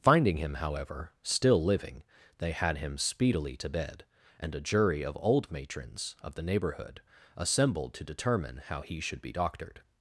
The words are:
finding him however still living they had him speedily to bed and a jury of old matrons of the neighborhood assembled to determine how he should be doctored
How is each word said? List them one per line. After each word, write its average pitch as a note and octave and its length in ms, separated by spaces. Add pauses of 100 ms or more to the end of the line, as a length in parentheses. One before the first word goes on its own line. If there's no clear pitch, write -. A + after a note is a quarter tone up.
finding B2+ 360
him D2 180
however D2 560 (100)
still A#2 420
living F#2 400 (360)
they E2+ 120
had D#2+ 260
him C#2+ 200
speedily D#2 600
to - 120
bed D2 340 (360)
and D#2+ 160
a C#2+ 60
jury F2+ 420
of D2 160
old B2 320
matrons C2+ 720
of - 140
the E2+ 80
neighborhood F#2 580 (360)
assembled F2 580
to - 100
determine D2+ 540
how C#2+ 220
he D#2+ 200
should C#2+ 200
be - 120
doctored - 500 (200)